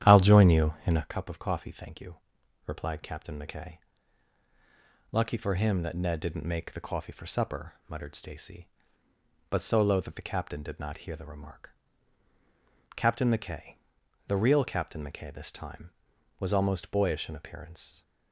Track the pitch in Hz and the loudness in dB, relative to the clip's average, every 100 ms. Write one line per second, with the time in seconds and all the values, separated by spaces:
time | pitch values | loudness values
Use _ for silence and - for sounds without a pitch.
0 | 104 101 95 104 92 80 78 - - 80 | 10 10 12 10 10 8 4 0 0 0
1 | - - 87 82 - 87 - - - - | 0 -8 -8 -10 -6 -6 -8 -14 -14 -14
2 | - 82 _ _ _ _ - 78 82 78 | -16 -16 _ _ _ _ -10 -6 -6 -6
3 | - 80 - 73 73 78 78 82 _ _ | -8 -10 -8 -10 -10 -10 -12 -16 _ _
4 | _ _ _ _ _ _ _ _ _ _ | _ _ _ _ _ _ _ _ _ _
5 | _ 110 113 113 101 92 107 95 82 85 | _ -2 0 -2 -2 0 2 0 -2 -2
6 | 90 82 85 80 80 85 - - - 85 | -2 -2 -4 -4 -4 -4 -6 -12 -6 -8
7 | - - - - 113 71 - _ - 78 | -8 -12 -6 -4 -4 -6 -10 _ -14 -10
8 | 71 - 82 78 - 85 - _ _ _ | -8 -10 -10 -14 -14 -14 -20 _ _ _
9 | _ _ _ _ _ 95 - 113 101 98 | _ _ _ _ _ -4 2 2 4 2
10 | 90 - - 92 - 76 76 73 76 73 | -2 -12 -6 -6 -6 -8 -8 -8 -8 -8
11 | - 76 73 76 73 - - _ _ _ | -10 -10 -12 -14 -14 -18 -20 _ _ _
12 | _ _ _ _ _ _ _ _ _ - | _ _ _ _ _ _ _ _ _ 0
13 | 117 - 123 113 - 76 - - _ _ | 0 2 0 0 -4 -10 -12 -20 _ _
14 | _ _ - 98 113 147 127 92 80 80 | _ _ -4 0 2 2 0 -4 -6 -8
15 | 73 - 76 69 - - 71 - 82 _ | -10 -10 -12 -10 -12 -10 -12 -12 -18 _
16 | _ _ _ _ 95 101 98 95 - 101 | _ _ _ _ 0 2 2 -2 -2 0
17 | 95 76 - 78 - 80 78 82 - - | 0 -2 -6 -10 -12 -14 -10 -6 -6 -8
18 | _ _ _ | _ _ _